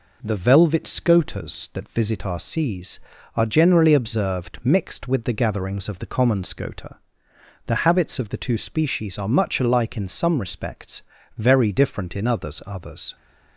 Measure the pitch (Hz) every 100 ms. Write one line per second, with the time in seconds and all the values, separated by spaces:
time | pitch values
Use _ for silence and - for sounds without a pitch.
0 | _ _ 107 107 95 143 170 156 - -
1 | - 170 - 98 80 - - 98 - -
2 | 107 110 101 87 - - 147 92 90 -
3 | - - - - 113 147 175 175 160 147
4 | 113 113 98 92 90 - 123 180 - -
5 | - 127 117 107 113 98 92 98 101 92
6 | 95 - 123 101 90 - 92 - - -
7 | _ _ _ _ - _ - - 165 175
8 | - - 110 104 - 113 - - 156 -
9 | 107 98 101 147 185 - 120 123 113 -
10 | 95 - 170 156 98 - 87 - - -
11 | _ _ _ - 113 135 110 95 139 -
12 | 90 98 110 110 78 - 98 98 82 73
13 | - - _ _ _